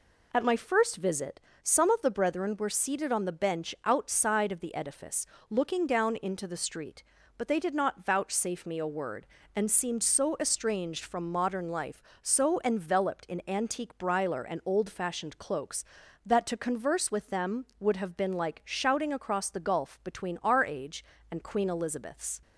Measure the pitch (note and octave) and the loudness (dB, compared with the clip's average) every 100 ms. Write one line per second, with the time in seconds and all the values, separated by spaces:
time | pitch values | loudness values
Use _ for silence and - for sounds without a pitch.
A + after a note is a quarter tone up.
0 | _ _ _ B3 A#3+ A3+ - F#4+ A#4 - | _ _ _ 0 2 0 2 4 4 2
1 | F3+ D3 C3+ - _ _ - - F4 A4+ | -2 0 -6 -10 _ _ 2 4 6 4
2 | C4 G3+ F3+ F3+ G3 G#3 G#3 - - C#4 | 2 2 2 2 -4 -2 -2 0 -2 -2
3 | C#4 A3+ F#3 E3 G3 E3+ E3 - - A#3 | 0 0 -2 0 0 0 -6 -4 0 0
4 | - - A3 G#3+ G#3 F3+ E3+ - C#3+ - | 2 0 2 2 0 -4 -6 -6 -8 -10
5 | E2 - - - _ G#3+ C#4+ F#4 D#4+ A#3 | -6 -6 -6 -14 _ 0 2 0 2 2
6 | A3 A3+ F#3+ F#3+ F#3 F3 - E3+ D3 - | 2 0 -4 -4 -6 -6 -6 -6 -10 -14
7 | _ _ _ - - D4+ E4+ D4 C#4 - | _ _ _ -10 0 0 2 0 0 -2
8 | F#3 F#3+ - - F3+ F3 F3 E3 D#3 D3 | 0 2 2 0 0 -4 -6 -4 -4 -4
9 | C3 G#2 - - - G#3+ G#3+ - B3 A#3 | -6 -8 -14 -20 -8 -2 2 2 2 0
10 | - - C#4+ - D4+ - A3 G3+ E3+ D#3+ | 2 4 2 0 0 0 0 0 -4 -6
11 | - F3+ E3+ F3 F#3 F#3+ E3+ E3 C3+ - | -8 -6 -2 0 0 0 -4 -4 -6 -10
12 | - - - - C#4+ F4+ B3 A3 D#3+ F#3 | -20 -12 -2 2 4 2 2 0 4 4
13 | F#3 - - F3 - G3 A3+ - A#3+ - | 4 -2 -8 -8 -2 -2 -2 -4 -8 -4
14 | F3+ F#3 F#3+ C3+ A#2+ E3 - G3 G3 - | 0 2 2 -2 -4 -6 0 0 0 -4
15 | F3 - D#3 - - F3 B2 - - - | -4 -4 -10 -12 -4 -4 -4 -8 -10 -20
16 | - - G3+ A#3 A#3 A3+ B3 A#3+ B3+ F4+ | -20 -20 2 4 4 -4 -2 0 2 2
17 | - G#3 - F#3+ F3+ A#3 B3+ _ G3+ F#3+ | 2 -2 -2 -2 0 -2 -6 _ 0 2
18 | F#3+ F3 F#3+ F3+ E3 - - - C4 C#4 | -2 -2 -2 0 -2 -4 -8 0 2 2
19 | D4+ C#4 - G3 - F#3+ E3 F3 C#3 - | 0 -4 -2 -2 -2 -4 0 0 0 -10
20 | - - F#3 F3 G#3 B3+ - D3 C#3 - | -14 -8 -6 -2 2 4 2 -4 -8 -12
21 | - - - E3 - G#3+ G3 E3+ E3 D3 | -16 -20 -10 -10 -4 -2 0 0 -2 -4
22 | F2 - - - _ | -10 -10 -10 -10 _